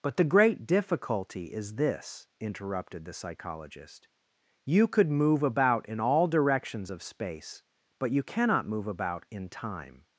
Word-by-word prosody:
"But 145 - -4
the 180 - +6
great 205 +7 +5
difficulty 115 - -1
is 105 -1 -7
this," 150 +4 -3
interrupted 100 -5 -7
the - - -12
Psychologist. 80 -2 -12 0.6
'You 195 +11 +5
could 205 -5 +4
move 150 0 +3
about 125 -4 +3
in 110 +1 -7
all 140 +10 +4
directions 135 - +1
of 95 -3 -10
Space, 80 -1 -9 0.3
but 130 -2 -2
you 140 0 +1
cannot 235 - +1
move 105 -1 -4
about 85 -3 -5
in 95 -5 -10
Time." 80 - -11
115 Hz, 145 wpm, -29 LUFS, 95-150 Hz, 0.6 s, the